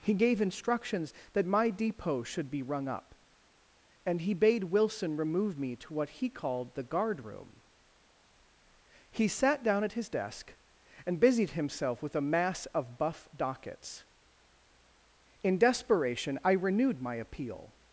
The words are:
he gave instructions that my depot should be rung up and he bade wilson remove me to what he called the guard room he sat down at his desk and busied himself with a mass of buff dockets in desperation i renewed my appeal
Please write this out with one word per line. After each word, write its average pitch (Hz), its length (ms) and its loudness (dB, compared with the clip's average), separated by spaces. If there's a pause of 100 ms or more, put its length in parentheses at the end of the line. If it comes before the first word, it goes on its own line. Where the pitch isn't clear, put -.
he 214 140 2
gave 220 260 4
instructions 196 720 -2 (200)
that 202 120 2
my 208 240 2
depot 180 540 -2
should 143 260 -6
be 139 140 -4
rung 139 240 -4
up 120 260 -8 (920)
and 175 180 -2
he 190 120 0
bade 214 320 4
wilson 190 500 2
remove 160 440 0
me 131 160 -4
to - 180 -16
what 151 160 -2
he - 200 -6
called 127 440 -4
the 135 100 -6
guard 160 440 -2
room 98 320 -14 (1500)
he 220 160 2
sat 277 360 2
down 208 200 2
at 208 100 -2
his 233 160 -6
desk - 460 -6 (500)
and 180 140 -2
busied 233 320 6
himself 143 520 -2
with 147 120 -6
a 151 60 2
mass 170 460 0
of 123 300 -4
buff 156 380 -4
dockets - 680 -8 (1400)
in 190 160 2
desperation 151 840 2
i 190 100 4
renewed 190 480 2
my 123 140 -4
appeal 113 580 -8 (200)